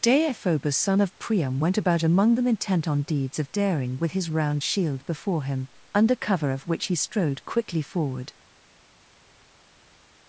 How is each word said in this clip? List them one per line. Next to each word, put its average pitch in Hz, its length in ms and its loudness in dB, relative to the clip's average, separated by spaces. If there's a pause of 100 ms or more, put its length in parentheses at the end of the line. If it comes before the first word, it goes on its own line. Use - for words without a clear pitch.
Deiphobus 226 720 2
son 196 260 0
of 202 200 0
Priam 139 400 0
went 170 180 2
about 170 240 2
among 185 320 4
them 247 140 2
intent 196 400 0
on 147 160 0
deeds 139 340 -2
of 147 140 -4
daring 147 480 -2
with 165 140 -2
his 175 180 -4
round 151 320 0
shield 151 420 -2
before 165 400 -4
him, 131 240 -4 (260)
under 220 220 4
cover 151 360 -2
of 135 140 -6
which 170 200 -2
he 180 100 -2
strode 151 480 -2
quickly 175 380 -2
forward. 139 500 -4 (2000)